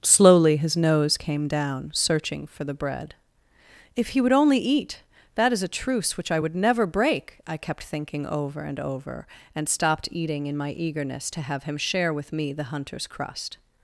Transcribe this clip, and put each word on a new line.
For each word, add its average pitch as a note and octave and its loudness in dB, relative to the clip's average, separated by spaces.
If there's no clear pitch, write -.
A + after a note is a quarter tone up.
Slowly E3+ 8
his D#3 0
nose D#3 4
came D3 -4
down, C#3+ -4
searching D3+ -2
for - -12
the C#3+ -6
bread. C#3 -8
"If A#3 -2
he C4+ 0
would B3 4
only C#4 6
eat! - -2
that B3 2
is G3 -2
a F#3 -2
truce - -2
which - -6
I D#3+ 2
would D#3+ -2
never A3+ 2
break," G3 -2
I D#3+ -8
kept - -8
thinking D3 -6
over D3 -6
and C#3+ -8
over, C3 -8
and D#3 -4
stopped - 0
eating D#3 -4
in C#3+ -4
my C#3+ -4
eagerness D3 -6
to E3 -8
have C3+ -6
him D3 -6
share E3+ -2
with D3 -8
me D3+ -4
the C#3+ -8
hunter's - -8
crust. - -10